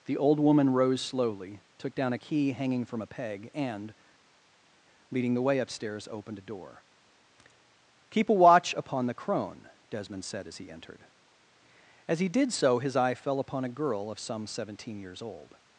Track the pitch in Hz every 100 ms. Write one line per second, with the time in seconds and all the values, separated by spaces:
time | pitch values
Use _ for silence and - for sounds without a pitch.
0 | - 139 143 151 147 147 135 127 131 131
1 | - 131 120 98 95 104 _ - 139 -
2 | 127 120 - 151 139 131 135 127 117 117
3 | 101 - 117 101 110 156 135 104 104 -
4 | - _ _ _ _ _ _ _ _ _
5 | _ 127 123 123 131 139 117 - 110 107
6 | - 110 113 101 98 101 73 60 _ _
7 | _ _ _ _ - _ _ _ _ _
8 | _ 214 220 202 175 175 - - - 135
9 | 123 120 - 180 95 73 - - _ 110
10 | 98 98 - 104 85 - 92 80 - -
11 | - _ _ _ _ _ _ - - -
12 | - 165 190 233 277 - 139 123 139 127
13 | 127 123 143 135 131 135 127 120 151 101
14 | 104 104 - 113 107 - 104 104 - 104
15 | 95 90 117 85 64 - _